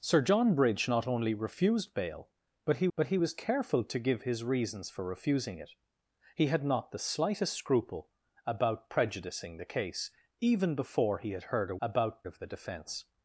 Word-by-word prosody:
Sir 165 - +6
John 205 - +5
Bridge 125 -5 +4
not 115 0 +2
only 115 -3 +1
refused 185 - +1
bail - - -5 0.4
but 150 - +3
he 185 - +3
but 155 -1 +2
he 190 - +2
was 165 -2 +2
careful 250 +7 +1
to 130 - -3
give 125 -3 0
his 120 -2 -2
reasons 115 -6 -1
for 95 - -7
refusing 115 - -1
it: - - -13 0.7
he 155 - +5
had 150 0 +1
not 130 -4 0
the - - -6
slightest 200 +4 0
scruple 125 -5 0 0.4
about - - -1
prejudicing 85 -1 -2
the - - -9
case - - -3 0.3
even 195 -10 +3
before 105 -7 +1
he 105 - -6
had 90 -2 -7
heard 100 -2 -1
a 95 - -3
about 115 -1 -1
of - - -12
the - - -8
defence. - - -8
130 Hz, 180 wpm, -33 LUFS, 110-170 Hz, 0.7 s, Sir